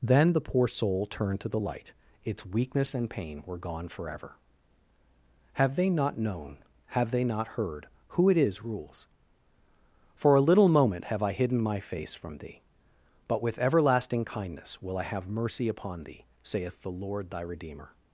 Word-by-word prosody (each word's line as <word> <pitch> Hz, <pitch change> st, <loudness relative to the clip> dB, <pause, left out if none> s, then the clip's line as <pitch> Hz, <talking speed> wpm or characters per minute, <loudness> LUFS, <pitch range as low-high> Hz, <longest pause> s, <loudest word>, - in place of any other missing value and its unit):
Then 140 Hz, +7 st, +6 dB
the 160 Hz, -, +2 dB
poor 125 Hz, -2 st, +2 dB
soul 100 Hz, -4 st, +1 dB
turned 100 Hz, -1 st, -3 dB
to -, -, -5 dB
the 110 Hz, -, -1 dB
light 100 Hz, -2 st, -6 dB, 0.3 s
its -, -, -6 dB
weakness 130 Hz, +8 st, +2 dB
and 120 Hz, -3 st, -2 dB
pain 80 Hz, -10 st, -9 dB
were 90 Hz, -1 st, -8 dB
gone 85 Hz, -1 st, -8 dB
forever. -, -, -10 dB, 1.2 s
Have 135 Hz, 0 st, +2 dB
they 180 Hz, +1 st, +3 dB
not 145 Hz, -8 st, +1 dB
known, 85 Hz, -11 st, -5 dB, 0.3 s
have 120 Hz, -2 st, 0 dB
they 125 Hz, 0 st, +2 dB
not 110 Hz, -2 st, -2 dB
heard, 90 Hz, -11 st, -6 dB, 0.2 s
who 180 Hz, +2 st, +4 dB
it 190 Hz, -, +6 dB
is 105 Hz, -, +3 dB
rules? 110 Hz, -2 st, -9 dB, 1.1 s
"For 145 Hz, -1 st, +6 dB
a 140 Hz, -, +8 dB
little 185 Hz, +7 st, +8 dB
moment 130 Hz, -, +4 dB
have 110 Hz, -2 st, -3 dB
I 100 Hz, -1 st, +1 dB
hidden 125 Hz, +1 st, +1 dB
my 105 Hz, -3 st, -1 dB
face -, -, -6 dB
from -, -, -12 dB
thee; -, -, -16 dB, 0.7 s
but -, -, 0 dB
with 115 Hz, -1 st, -2 dB
everlasting 125 Hz, -4 st, +4 dB
kindness 100 Hz, -9 st, -8 dB
will 95 Hz, 0 st, -6 dB
I 90 Hz, -, -2 dB
have 95 Hz, -1 st, -6 dB
mercy 115 Hz, +2 st, -1 dB
upon 90 Hz, -6 st, -7 dB
thee, -, -, -17 dB, 0.2 s
saith 90 Hz, +7 st, -3 dB
the 95 Hz, -, -8 dB
Lord 100 Hz, +1 st, -7 dB
thy 85 Hz, -, -7 dB
Redeemer." 80 Hz, -4 st, -12 dB
110 Hz, 175 wpm, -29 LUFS, 95-130 Hz, 1.2 s, a